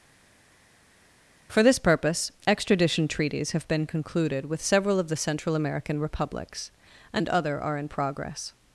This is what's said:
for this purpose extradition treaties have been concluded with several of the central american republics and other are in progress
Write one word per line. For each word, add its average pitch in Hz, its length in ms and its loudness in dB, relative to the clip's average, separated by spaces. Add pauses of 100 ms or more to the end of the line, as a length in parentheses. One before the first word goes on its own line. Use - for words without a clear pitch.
(1500)
for 220 140 6
this 262 140 8
purpose 160 520 2 (160)
extradition 170 640 2
treaties 147 420 -4
have 160 160 -4
been 156 180 0
concluded 151 640 -2
with 156 140 -6
several 196 380 2
of 165 80 -4
the 151 80 -2
central 156 400 -2
american 147 420 -2
republics - 720 -6 (420)
and 165 160 -2
other 151 320 0
are 147 160 -4
in 147 120 -6
progress 143 640 -6 (220)